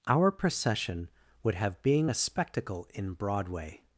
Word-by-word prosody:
Our 185 +5 +7
procession 110 - 0 0.3
would 110 - +2
have 100 -4 -2
being 150 +4 +5
a 125 - +1
spectacle 90 -4 -1
in 95 -3 -5
Broadway. 90 -4 -4
100 Hz, 135 wpm, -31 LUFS, 90-140 Hz, 0.3 s, Our